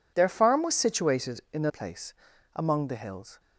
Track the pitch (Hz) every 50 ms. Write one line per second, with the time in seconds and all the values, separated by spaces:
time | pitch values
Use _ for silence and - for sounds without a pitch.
0 | _ _ _ 175 175 185 - - 226 226 262 302 330 339 - - - 226 - -
1 | 185 151 131 127 - 127 120 - _ _ - 156 156 151 - - 110 90 85 -
2 | - - _ _ - _ _ _ _ _ _ - 160 160 151 147 147 127 131 107
3 | 113 107 95 92 104 - - _ _ _ _